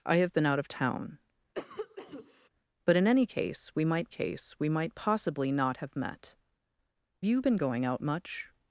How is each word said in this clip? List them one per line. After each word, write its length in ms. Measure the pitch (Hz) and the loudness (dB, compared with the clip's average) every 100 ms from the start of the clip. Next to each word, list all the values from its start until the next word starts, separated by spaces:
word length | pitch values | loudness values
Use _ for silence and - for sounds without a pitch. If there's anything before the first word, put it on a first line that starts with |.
"I 100 | - | 4
have 180 | 170 180 | 4 4
been 140 | 160 151 | 2 2
out 120 | 143 | 2
of 80 | - | -2
town. 520 | - 127 - - 151 _ _ _ - - - 415 - - 277 - _ _ _ _ _ | -2 0 0 -8 -14 _ _ _ -12 -12 -12 -12 -14 -16 -16 -18 _ _ _ _ _
But 120 | - 175 | 2 4
in 100 | 202 | 6
any 200 | 262 247 | 4 2
case 440 | - 92 - - | -2 -4 -6 -6
we 100 | - | 0
might 240 | 160 165 - | 2 0 -4
case 460 | - 87 - - - | -6 -6 -6 -12 -4
we 100 | 151 | 0
might 240 | 156 165 | 0 -2
possibly 580 | - - 214 - 143 135 | -4 -2 0 -2 -2 -2
not 260 | 139 131 127 | 2 0 -2
have 180 | 143 143 | -8 -6
met. 400 | 107 - - - _ _ _ _ _ _ _ _ | -6 -8 -18 -20 _ _ _ _ _ _ _ _
You 160 | 196 247 | 0 2
been 160 | 262 214 | 2 2
going 300 | 139 120 127 | 2 0 0
out 160 | 127 | 0
much?" 500 | 147 156 - - - _ _ | -2 -4 -6 -12 -14 _ _